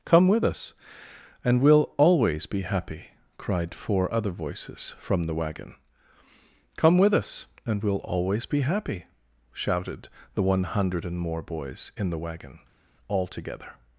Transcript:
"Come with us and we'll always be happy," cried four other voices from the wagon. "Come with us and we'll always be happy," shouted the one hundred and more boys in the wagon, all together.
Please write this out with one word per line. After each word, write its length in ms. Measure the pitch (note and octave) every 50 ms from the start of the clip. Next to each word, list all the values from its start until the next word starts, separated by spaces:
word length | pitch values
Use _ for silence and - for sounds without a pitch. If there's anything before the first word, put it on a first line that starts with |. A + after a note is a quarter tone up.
| _
"Come 220 | - - F3 F#3
with 160 | F3+ G#3 A3+ E3+
us 300 | F#2 E2 - - - - _ - - - - - - - - - - - _ -
and 180 | B2 B2 B2
we'll 320 | C3 D3 D3+ D3+ C#3+ - -
always 480 | - C#3+ F3 F3+ D3+ A#2+ F2 D2+ D#2 -
be 160 | - - G2
happy," 460 | F2+ E2 G2 F#2 - - D#2+ D2+ - - _ _ _ _ _
cried 360 | - - - G2 F2 E2+ E2 -
four 360 | - - - G#2 F#2+ F#2 - -
other 180 | A2+ G#2+ G2+
voices 640 | F2 G2+ E2 D2 E2 - - - - - - - -
from 260 | - - - G2+ F2 E2+
the 120 | D#2+ D#2+
wagon. 400 | D#2+ D#2+ D#2 D#2 - G1+ - - _ _ _ _ _ _ _ _ _ _ _ _ _ _ _ _ _ _ _ _
"Come 200 | - - D#3+ F3+
with 160 | F3+ F#3+ G#3 G3+
us 340 | C3+ G2+ - - - - _ _ - _
and 180 | A#2+ G#2+ G2+ A2
we'll 200 | G#2 G2 - -
always 420 | - F#2 F2+ F2+ F#2+ G2+ A2+ -
be 160 | - C#3+ C#3+
happy," 440 | C3+ C3+ F3+ G#3+ G#3 - A2 F2 - _ _ _ _ _ _ _ _ _
shouted 580 | _ - - - F#2 F2+ F#2+ G2 D2 - - - _ - - - _
the 80 | - F#2+
one 200 | F#2+ F#2+ F#2+ F#2
hundred 420 | - - G#2 G2 F#2 F2+ E2+ D#2+
and 140 | F2 F2 F2
more 220 | E2+ E2 E2 E2
boys 500 | D#2 - E2 D#2+ C#2+ C2+ C2+ - - - _
in 120 | - G2+ F2+
the 80 | E2+ D#2+
wagon, 400 | E2 E2 E2 E2 - C2+ B1+ - _ _ _ _ _ _ _ _ _
all 200 | - G#2 F#2+ F#2
together. 460 | F2+ - F2 D#2 - A#1+ A1 - - - _ _ _ _